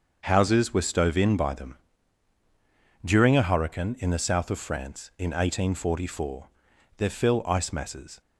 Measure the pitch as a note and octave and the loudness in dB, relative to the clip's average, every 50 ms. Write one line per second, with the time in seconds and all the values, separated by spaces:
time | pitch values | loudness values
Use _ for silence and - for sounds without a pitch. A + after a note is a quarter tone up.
0 | _ _ _ _ - - F#2+ G2 G2+ F#2+ A2+ A#2 A#2 - - F#2+ F2 - - F2 | _ _ _ _ -2 4 4 4 6 6 4 2 2 2 0 -2 -2 0 0 2
1 | E2+ E2+ D#2+ F#2 G2 G#2+ G#2+ F2 D#2 C#2+ C#2+ - C#2 B1+ B1+ _ _ _ _ _ | 2 2 2 2 2 2 2 2 0 -2 -4 -8 -12 -16 -16 _ _ _ _ _
2 | _ _ _ _ _ _ _ _ _ _ _ _ _ _ _ _ _ _ _ _ | _ _ _ _ _ _ _ _ _ _ _ _ _ _ _ _ _ _ _ _
3 | - F2 G#2 G#2+ A#2 B2 C#3 C#3+ A2+ F2 F#2 D#2+ D#2+ D#2+ - - F2 G#2 - - | -2 2 4 6 6 6 6 4 4 2 0 0 0 -2 -4 -6 -6 -6 -6 -4
4 | - F2+ E2+ E2+ - - F#2 F2+ E2+ - G#2 - - - E2 C2+ C2+ C#2 - - | -2 -2 -2 -2 0 0 0 0 0 -2 -6 -8 -6 -8 -8 -8 -8 -12 -16 -18
5 | - - _ - F#2 E2+ D2 E2+ F2+ F#2 - - F#2 F#2 F#2 - - F2 E2 E2+ | -20 -20 _ -6 -6 -4 -2 0 -2 0 0 -2 -2 -2 -2 -2 -2 -2 -2 -2
6 | F2+ F2 - - D#2+ C#2 C2+ C2 C2+ _ _ _ _ _ _ _ _ _ _ - | -4 -8 -6 -8 -8 -8 -8 -12 -16 _ _ _ _ _ _ _ _ _ _ -4
7 | G#2 G2 - - - A#2+ A#2+ A#2 - - F2+ F#2 F2 - - D#2 - - - C#2 | -4 -4 -2 0 0 2 2 2 0 -2 -2 -2 -2 -4 -6 -8 -8 -8 -12 -16
8 | B1 A#1+ - - _ _ _ | -16 -18 -20 -20 _ _ _